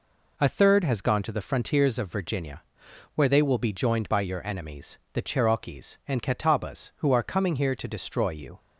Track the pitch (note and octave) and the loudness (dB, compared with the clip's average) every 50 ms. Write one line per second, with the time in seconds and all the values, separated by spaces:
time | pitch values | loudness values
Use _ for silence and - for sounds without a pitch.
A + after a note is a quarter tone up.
0 | _ _ _ _ _ _ _ _ C#3+ C3+ - - G3+ G3 G3+ G3+ F#3 D3 A#2+ G2 | _ _ _ _ _ _ _ _ 0 0 4 6 6 6 6 6 4 2 0 2
1 | - B2+ A2 G#2 F#2+ - G2+ G#2 - - C3+ B2+ A#2+ - - C#3+ C#3 C#3 A#2 B2 | 2 2 2 2 0 -2 -4 -6 -4 -2 -2 -2 0 2 2 4 4 4 2 -2
2 | G#2 F2 - G#2 F2+ - A2+ F#2+ E2+ D2+ C#2+ - _ _ _ _ - - - - | -4 -4 -4 -6 -4 -4 -4 -4 -4 -6 -10 -14 _ _ _ _ -20 -20 -20 -20
3 | - _ _ - D3 B2+ C#3 D3+ D3+ C#3+ C3 A2 B2 A2 F#2+ - - A#2 A2+ A2+ | -20 _ _ 0 2 4 4 4 4 4 2 2 2 -2 0 0 0 2 2 0
4 | G#2+ - G#2+ G2+ G2+ F2+ F#2 F2 - G2+ G2+ F#2 E2 D2+ D2 C#2+ - - - _ | 0 0 0 0 0 -2 -4 -4 -4 -6 -6 -6 -8 -8 -10 -10 -10 -10 -12 _
5 | _ _ _ - - - - C3 A#2+ A2 A2+ A2+ - F#2 D2 C2+ - - - _ | _ _ _ -4 -4 -2 0 2 2 2 2 0 -2 -12 -12 -10 -12 -12 -12 _
6 | _ - C#3 A#2+ - - B2+ - - D#3+ D3+ A2+ - D2+ - - - - _ _ | _ -6 -6 -4 -2 -2 -4 0 2 2 2 2 0 -6 -8 -10 -14 -14 _ _
7 | - C#3 B2+ A#2+ A2 - - F#3+ F#3+ F#3 D#3+ A#2+ C#3 C3+ B2+ - - A#2 G#2+ - | 0 2 2 2 0 0 -2 0 0 0 0 0 0 -2 -2 -4 -6 -8 -6 -6
8 | - - - B2 A2 F#2 D#2+ D2+ C#2+ B1 - - _ _ _ | -8 -6 -2 -2 -2 -2 -2 -6 -10 -12 -14 -18 _ _ _